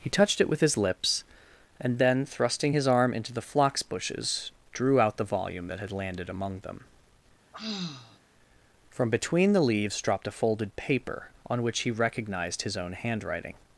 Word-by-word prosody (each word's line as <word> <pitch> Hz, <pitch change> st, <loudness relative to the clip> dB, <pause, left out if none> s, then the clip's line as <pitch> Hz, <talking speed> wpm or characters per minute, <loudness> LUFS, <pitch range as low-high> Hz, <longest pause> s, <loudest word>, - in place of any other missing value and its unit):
He -, -, -6 dB
touched 205 Hz, +1 st, +5 dB
it -, -, +4 dB
with 155 Hz, +1 st, -1 dB
his 155 Hz, -5 st, +5 dB
lips, 100 Hz, -3 st, +2 dB, 0.5 s
and 125 Hz, -1 st, -2 dB
then, 130 Hz, +1 st, +5 dB
thrusting 145 Hz, +2 st, 0 dB
his 145 Hz, -2 st, +2 dB
arm 125 Hz, -1 st, +5 dB
into 115 Hz, +2 st, -6 dB
the 115 Hz, -, -4 dB
phlox 140 Hz, +3 st, +2 dB
bushes, -, -, -3 dB, 0.2 s
drew 130 Hz, +1 st, +4 dB
out 105 Hz, -1 st, +3 dB
the 110 Hz, -, -2 dB
volume 90 Hz, -3 st, -4 dB
that 95 Hz, +1 st, -8 dB
had 105 Hz, -1 st, -8 dB
landed 95 Hz, -2 st, -6 dB
among 95 Hz, +1 st, -7 dB
them. -, -, -14 dB, 2.0 s
From 125 Hz, -3 st, -1 dB
between 175 Hz, -, +4 dB
the 190 Hz, -, +6 dB
leaves 105 Hz, -6 st, +1 dB
dropped -, -, -1 dB
a -, -, -6 dB
folded 110 Hz, -2 st, -1 dB
paper, -, -, -3 dB, 0.2 s
on 120 Hz, -1 st, -1 dB
which 115 Hz, -1 st, 0 dB
he 125 Hz, -, 0 dB
recognized 110 Hz, -6 st, -2 dB
his 105 Hz, -1 st, -4 dB
own 90 Hz, 0 st, -6 dB
handwriting. 105 Hz, +2 st, -5 dB
115 Hz, 170 wpm, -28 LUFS, 100-130 Hz, 2.0 s, the